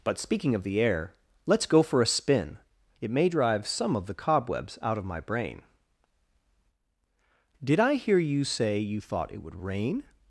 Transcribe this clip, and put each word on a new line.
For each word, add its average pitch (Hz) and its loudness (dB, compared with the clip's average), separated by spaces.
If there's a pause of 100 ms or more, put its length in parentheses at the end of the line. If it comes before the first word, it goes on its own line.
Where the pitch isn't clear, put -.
But, 104 -2
speaking 165 0
of 98 -2
the 101 -2
air, 90 0 (320)
let's 214 2
go 160 6
for 139 2
a 113 4
spin. 107 0 (440)
It 110 -4
may 151 2
drive 117 0
some 165 -2
of 92 -2
the - -8
cobwebs - -2
out 110 -2
of 98 -8
my 87 -6
brain. 104 -6 (2000)
Did 147 2
I 262 4
hear 214 2
you 143 2
say 107 0
you 104 -4
thought 90 -6
it 104 -12
would 80 -14
rain?" 101 -4 (280)